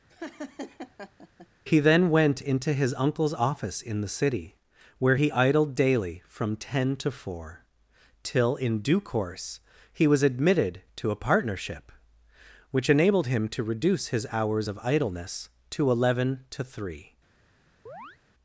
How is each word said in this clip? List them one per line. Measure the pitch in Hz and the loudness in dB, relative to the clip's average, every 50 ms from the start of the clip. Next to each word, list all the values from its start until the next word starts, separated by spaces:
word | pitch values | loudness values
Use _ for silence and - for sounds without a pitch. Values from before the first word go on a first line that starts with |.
| _ _ _ _ 330 294 - - 302 269 _ - 277 - - _ 254 - _ - 202 - _ _ 202 _ _ _ 185 _ _ _ _ | _ _ _ _ -14 -14 -12 -14 -14 -14 _ -14 -14 -14 -14 _ -18 -18 _ -18 -18 -18 _ _ -20 _ _ _ -20 _ _ _ _
He | - 170 151 | 2 2 4
then | 143 156 156 170 185 170 | 6 6 6 6 6 4
went | 156 160 156 147 135 - | 4 4 4 4 2 0
into | - 143 135 131 - 156 | -2 -2 -2 -2 0 -2
his | 147 135 143 120 135 | 0 0 0 -2 0
uncle's | - 135 151 147 - 160 147 156 | 0 0 0 0 0 -2 -2 0
office | - 117 131 147 - - 98 - - | 0 -2 -2 -2 -4 -8 -8 -8 -10
in | - 120 107 104 | -8 -6 -4 -4
the | 104 | -4
City, | 98 - - 147 143 127 95 82 82 _ _ _ _ _ _ - - _ _ | -4 -2 -2 0 0 0 -2 -8 -10 _ _ _ _ _ _ -20 -20 _ _
where | 127 127 131 | 2 2 4
he | 135 147 147 | 4 2 2
idled | - 123 127 131 143 151 151 147 127 | 2 4 4 4 4 4 2 2 2
daily | 131 135 131 131 117 95 87 85 90 _ | 2 2 4 4 2 0 -2 -8 -10 _
from | _ - - 120 107 107 | _ -8 -6 -4 -4 -4
ten | 107 - - 131 139 131 131 139 | -6 -6 -4 -2 0 0 0 -2
to | 135 - 143 | -2 -4 -6
four, | - - - 101 90 82 78 78 85 - _ _ _ _ _ _ _ _ _ _ _ _ | -6 -6 -10 -10 -10 -8 -10 -14 -16 -18 _ _ _ _ _ _ _ _ _ _ _ _
till | _ - - 131 117 120 143 | _ -4 0 0 2 2 0
in | - 131 117 113 107 104 | -2 -2 -2 -2 -2 0
due | 127 165 202 | 2 0 0
course | 202 - - 113 98 87 90 - - - - - _ _ _ - - _ | 0 -2 -4 -4 -4 -4 -8 -12 -14 -14 -14 -16 _ _ _ -20 -20 _
he | _ - 165 | _ 0 4
was | 147 147 135 | 4 4 4
admitted | 139 143 127 123 139 175 196 165 113 92 85 95 _ _ _ | 4 0 2 2 2 2 2 2 0 -2 -4 -8 _ _ _
to | - - 110 | -6 -4 -4
a | 107 | -4
partnership, | - - 127 160 220 165 113 98 90 - - - - _ - - _ _ _ _ _ _ _ _ _ - - - - _ _ | -2 0 2 2 2 2 -2 -6 -6 -8 -10 -12 -12 _ -20 -20 _ _ _ _ _ _ _ _ _ -20 -20 -20 -20 _ _
which | - 131 127 | -4 -2 4
enabled | - 143 147 165 202 202 185 147 | 4 4 6 6 4 4 2 0
him | 123 131 113 110 | 0 0 -2 -2
to | 107 - - 113 | -2 -4 -6 -4
reduce | 110 113 113 131 180 196 147 - - | -4 -4 0 0 0 0 0 -2 -4
his | - 113 104 - | -4 -4 -4 -4
hours | - 113 110 107 107 107 107 | -4 -2 0 0 0 -2 -2
of | 107 98 101 - | -4 -6 -6 -2
idleness | 120 143 156 143 104 90 87 87 90 - - - - _ _ _ _ | 0 0 0 0 -2 -4 -6 -10 -10 -12 -12 -14 -16 _ _ _ _
to | - - 147 131 | -4 -2 0 2
eleven | 123 117 123 123 123 123 127 131 135 131 - _ | 2 2 2 2 2 2 0 -2 -2 -4 -10 _
to | - - 123 | -10 -10 -10
three. | - - - 104 92 80 73 - - _ _ _ _ _ _ _ _ _ _ _ _ _ _ _ 466 605 762 1047 - - _ _ _ _ _ | -10 -10 -10 -10 -10 -10 -12 -18 -20 _ _ _ _ _ _ _ _ _ _ _ _ _ _ _ -18 -16 -16 -18 -18 -20 _ _ _ _ _